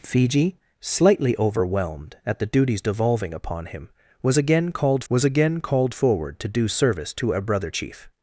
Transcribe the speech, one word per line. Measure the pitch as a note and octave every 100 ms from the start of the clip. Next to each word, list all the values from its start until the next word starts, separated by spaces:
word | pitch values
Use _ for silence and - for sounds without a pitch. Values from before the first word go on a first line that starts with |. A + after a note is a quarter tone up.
Fiji, | - B2+ B2+ C#3+ E3+ - _ _
slightly | - - F#3 G#3 B2+ A2+
overwhelmed | G#2+ A2+ F#2 G2 F2 D2+ D2+ -
at | - -
the | G#2+
duties | C3+ C3 G#2+
devolving | A2 G#2 A#2 A#2 F#2
upon | D#2+ - E2+ E2
him, | - - _ _ _
was | C3 C3+
again | C#3+ D#3+ F3
called | - C#3+ C3+ -
was | B2
again | C#3 C#3 D#3 E3
called | - C3 B2+
forward | - C3 F#2+ D2+ D2
to | G#2
do | A#2+ A2
service | - C3 F2+ C#2+
to | - A#2+
a | F#2
Brother | G2+ G#2 E2+
Chief. | - - - - _